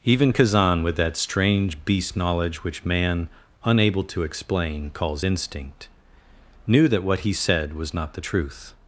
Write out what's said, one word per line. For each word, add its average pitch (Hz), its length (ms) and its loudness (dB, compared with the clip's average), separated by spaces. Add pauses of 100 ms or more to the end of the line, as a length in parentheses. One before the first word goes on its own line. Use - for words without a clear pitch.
Even 127 300 4
Kazan, 98 500 4
with 82 140 0
that 82 220 0
strange 98 680 0
beast 95 320 0
knowledge 87 480 -2
which 87 220 -8
man, 87 420 0 (380)
unable 107 380 2
to 90 200 -6
explain, 78 680 -4
calls 76 340 -4
instinct, 76 640 -6 (800)
knew 139 200 6
that 104 160 2
what 95 180 0
he 104 120 0
said 78 400 0
was 78 200 -6
not 80 200 -6
the - 80 -10
truth. - 560 -6 (140)